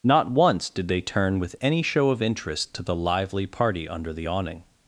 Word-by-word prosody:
Not 135 Hz, +1 st, +5 dB
once 165 Hz, +6 st, +4 dB
did 95 Hz, -2 st, -5 dB
they 90 Hz, 0 st, 0 dB
turn 95 Hz, +1 st, 0 dB
with 90 Hz, -1 st, -4 dB
any 155 Hz, +6 st, +2 dB
show 145 Hz, -3 st, +3 dB
of 130 Hz, -3 st, 0 dB
interest 110 Hz, -9 st, -2 dB
to -, -, -7 dB
the 90 Hz, -, -3 dB
lively 95 Hz, +3 st, -1 dB
party 95 Hz, -4 st, -1 dB
under 80 Hz, -1 st, -7 dB
the 80 Hz, +1 st, -7 dB
awning. 85 Hz, -2 st, -4 dB
95 Hz, 210 wpm, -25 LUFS, 85-120 Hz, -, Not